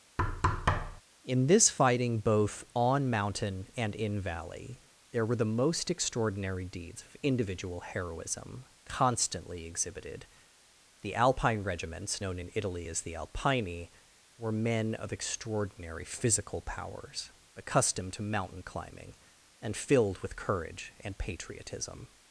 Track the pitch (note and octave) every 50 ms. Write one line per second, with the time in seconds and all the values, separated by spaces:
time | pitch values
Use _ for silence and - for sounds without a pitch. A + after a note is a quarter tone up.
0 | _ - - - B5 - - - - - - - - - - - - - - -
1 | - - - _ - - B2+ B2+ C3 C#3 F#3 A#3 - - - - C#3 B2+ B2 A#2
2 | B2 A#2+ A#2 A2 - A#2 G#2+ G#2+ G#2 G#2 - - - - - B2 A#2+ B2 C3+ C#3
3 | C#3 B2+ A#2 G#2+ G2+ G#2 G2 - A#2 G2+ F#2+ F#2+ G2 - - B2+ A#2 G#2 - -
4 | A2 G#2 G#2 G#2 F#2 F#2 E2 E2 E2 F2 - - - - B2 - - - _ _
5 | _ _ - A#2+ A2+ G#2+ B2 A2+ A#2 G#2+ A2 A#2 B2+ D#3 E3+ - - - F3 -
6 | - - - B2 A2 A2 G2+ G2+ G2 F#2+ F#2+ F#2 F#2 F2+ - F2+ E2+ E2+ G2+ -
7 | - - - - - C#3+ C3 A#2+ A#2 F#2 F#2 - - F2+ F2 F2 - - - G2+
8 | F2+ E2+ E2 E2 - - - - - - G#2 B2 C3 - - - - - - -
9 | C#3 B2+ A#2+ - - - - F2+ - - F2+ F2 E2 E2+ E2+ - - F2 D#2 D#2
10 | - D2+ - - - - - - - - - - - - - - - - - -
11 | - G#2 - G#2 A#2 C3 B2+ - - B2+ A2+ G#2 F#2+ G2 F2+ E2+ - E2+ F#2 F2
12 | G#2 - - - G#2+ F#2+ F#2 F2+ F2 - - A2 G#2 G2 F2+ F2 E2 E2 E2 -
13 | - F2 D#2+ D#2+ D#2 - - - - C#3+ C3+ B2+ G#2+ F2 E2+ E2+ E2+ - - -
14 | - - _ - - - - - A#2 A2 A2 A2 A2+ A#2 A2+ A2 A2 A2 A2 -
15 | - - B2+ - - - - - - A2+ G#2+ G#2 G#2 F#2+ - - F2 E2 E2 E2
16 | E2+ - - - - A#2+ G#2 - - - - E2+ - - - - F2 F2+ G2 -
17 | - - - - - - - - - - - - - - - C#3+ B2 - - -
18 | F#2 F#2 - - G#2+ G#2 G#2+ G2+ F#2 - - F2+ - - - E2+ E2+ E2 E2+ E2+
19 | - - - - - - - - - - - - - A2+ G#2 - - - C#3+ C3
20 | A2 G2 F#2 - - G2 - - - - G#2+ F2+ D#2+ - E2+ - - - - -
21 | - G2+ G2+ - - - - - - - - - - - - - - - - -
22 | - - - - - _